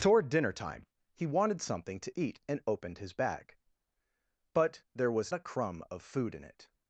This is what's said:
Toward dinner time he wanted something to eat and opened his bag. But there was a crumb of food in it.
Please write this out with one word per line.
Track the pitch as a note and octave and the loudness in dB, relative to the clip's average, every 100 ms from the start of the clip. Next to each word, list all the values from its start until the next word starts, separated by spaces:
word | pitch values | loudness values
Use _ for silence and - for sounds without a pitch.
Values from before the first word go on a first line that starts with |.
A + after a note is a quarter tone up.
Toward | F#3+ A3+ C#3 | 8 6 6
dinner | D#3 A#2+ | 2 2
time | - G2 - - _ _ | -2 -8 -8 -16 _ _
he | _ E3 | _ -2
wanted | D#3+ A3 G3 | 2 2 0
something | - F#2 F2 F#2+ | -4 -6 -6 -10
to | - - | -8 -4
eat | C#3 - - | -4 -4 -6
and | F#2 | -4
opened | - G#2 F#2+ F2 | -2 -2 -4 -10
his | G2 | -10
bag. | - B2 - - _ _ _ _ _ _ _ _ _ _ | -4 -4 -4 -12 _ _ _ _ _ _ _ _ _ _
But | E3 D#3+ - _ | 2 2 0 _
there | - B2 | 0 2
was | A2+ G#2 | 2 0
a | F3+ | -6
crumb | - C3 G#2+ E2+ - | -4 -2 -2 -4 -10
of | F2+ | -12
food | - C3+ A2+ | -4 -2 -2
in | D#2 C#2+ | -6 -16
it. | - - _ | -20 -20 _